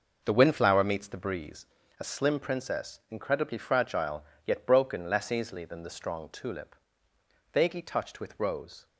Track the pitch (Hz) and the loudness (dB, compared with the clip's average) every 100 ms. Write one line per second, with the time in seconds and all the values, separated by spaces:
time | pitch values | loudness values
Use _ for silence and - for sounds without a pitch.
0 | _ _ - 107 143 147 107 98 101 101 | _ _ 0 6 6 6 6 6 4 0
1 | - 90 98 90 76 - - _ _ _ | -4 -8 -4 -4 -8 -16 -20 _ _ _
2 | - - 139 147 - 131 - 78 - - | -12 0 0 0 -2 -4 -2 -6 -6 -16
3 | _ 110 - 143 151 113 - 131 120 92 | _ -12 -2 0 0 -6 0 0 2 -2
4 | 78 76 - _ - 101 - 131 131 92 | -2 -6 -12 _ -2 -2 6 4 4 -6
5 | 87 101 - 120 110 92 82 85 85 - | -2 -2 0 -4 -4 -10 -10 -10 -10 -8
6 | - 82 76 - 127 82 76 _ _ _ | -8 -6 -10 -10 -8 -8 -12 _ _ _
7 | _ _ _ _ _ 143 170 175 - 123 | _ _ _ _ _ 0 0 0 -4 -4
8 | - - 101 - 104 78 69 - _ | -4 -10 -12 -4 -4 -4 -10 -18 _